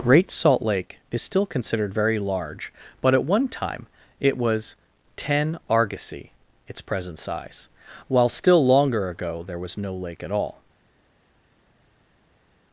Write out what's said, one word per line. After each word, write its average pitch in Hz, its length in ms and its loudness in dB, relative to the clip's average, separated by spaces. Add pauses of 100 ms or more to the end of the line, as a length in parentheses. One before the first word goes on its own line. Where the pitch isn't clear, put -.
Great 143 300 6
Salt - 320 2
Lake 101 340 -2 (140)
is 120 100 0
still - 260 0
considered 107 480 -4
very 110 280 0
large, 92 520 -4 (300)
but 131 140 4
at - 100 2
one 220 240 2
time - 380 -6 (340)
it 139 160 2
was 110 380 -2 (420)
ten 151 400 -2 (140)
argosy 104 600 -2 (340)
its - 160 -12
present 90 340 -6
size, - 520 -10 (400)
while 127 200 4
still 170 380 4
longer 127 420 4
ago 85 380 -6
there 90 140 -8
was 90 180 -8
no 98 160 -6
lake 90 300 -8
at 85 80 -6
all. 101 300 -4 (2000)